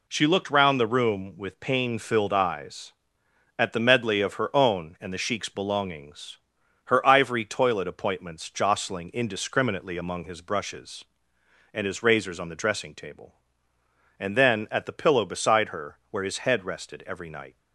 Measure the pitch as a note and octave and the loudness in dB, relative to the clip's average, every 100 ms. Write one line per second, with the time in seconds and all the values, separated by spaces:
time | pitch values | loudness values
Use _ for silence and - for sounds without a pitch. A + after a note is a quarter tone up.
0 | _ - D3+ F#3 D3+ C#3+ C#3 C3+ A2 B2+ | _ 0 4 2 4 6 6 4 2 2
1 | A#2 G2+ G2 F2+ F#2+ _ - C3 B2 A2+ | 2 0 -6 -8 -10 _ -2 -2 -2 -4
2 | - A2+ G2+ G2 F2+ D2+ C2+ - - _ | 2 2 4 2 2 -2 -10 -16 -18 _
3 | _ _ _ _ _ - A2+ A#2 A#2+ C3 | _ _ _ _ _ -2 -2 2 4 4
4 | A#2 G2+ G2 - G#2+ C#3+ C3 F#2+ D#2+ F#2 | 4 0 0 -2 0 4 4 2 -6 -12
5 | G2+ F#2 - A#2 - - G2+ G2+ G2 D#2 | -8 -6 -4 -4 -6 -6 -2 -2 -2 -10
6 | D2 - - - _ _ _ _ - B2+ | -16 -18 -18 -20 _ _ _ _ 0 2
7 | C3+ C3+ B2 A#2+ G#2+ - B2+ G#2+ F2+ - | 6 6 4 -2 -4 0 2 2 -4 -4
8 | G#2+ F#2+ F2+ D#2+ - - G2+ G#2 - F#2 | -4 -4 -8 -12 -14 -2 2 2 -2 -8
9 | E2+ A#2 A#2+ G2 - C3+ B2+ F#2+ F#2+ F2 | -8 -6 -4 -6 -2 0 0 -2 -6 -6
10 | E2+ F2 E2 E2 F2 G2+ - - - - | -6 -8 -8 -14 -4 -4 -4 -12 -14 -18
11 | - _ _ _ _ _ _ A2 G2 F2+ | -18 _ _ _ _ _ _ -4 -4 0
12 | A#2 A2 F#2+ F2 F2 E2 G#2+ G#2 D2+ D2+ | 4 4 2 -8 -10 -2 -2 -2 -8 -14
13 | D2+ - - _ _ _ _ _ _ _ | -16 -16 -20 _ _ _ _ _ _ _
14 | _ _ G2 G#2 C3+ A2 G#2+ A#2+ - - | _ _ -2 4 4 4 -2 -6 -6 0
15 | E3+ C3+ F#2 F2+ - A2 G#2 F2 D2 - | 2 4 0 -2 2 2 2 -6 -12 -16
16 | _ G#2 F#2+ - C3+ A#2+ F#2 D#2+ - C2+ | _ -6 -4 -4 -2 -2 -2 -10 -12 -16
17 | - F2+ E2+ D2 C2+ _ _ | -12 -12 -10 -14 -16 _ _